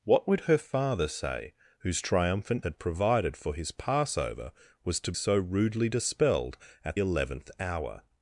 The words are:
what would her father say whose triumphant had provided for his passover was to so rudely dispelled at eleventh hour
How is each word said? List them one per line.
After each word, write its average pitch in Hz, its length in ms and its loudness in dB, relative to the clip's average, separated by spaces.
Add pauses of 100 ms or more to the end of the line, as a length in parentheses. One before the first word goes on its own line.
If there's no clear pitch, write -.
what 107 240 4
would 196 140 2
her 156 160 4
father 131 500 0
say 64 460 -6 (260)
whose 90 200 -2
triumphant 95 640 2
had 85 180 -6
provided 90 580 0
for 76 180 -4
his 82 180 -8
passover 67 800 -4 (320)
was 85 160 -2
to - 120 -4
so 101 240 2
rudely 107 520 2
dispelled 110 680 0 (260)
at 78 160 -2
eleventh 71 600 -2
hour 80 440 -6 (180)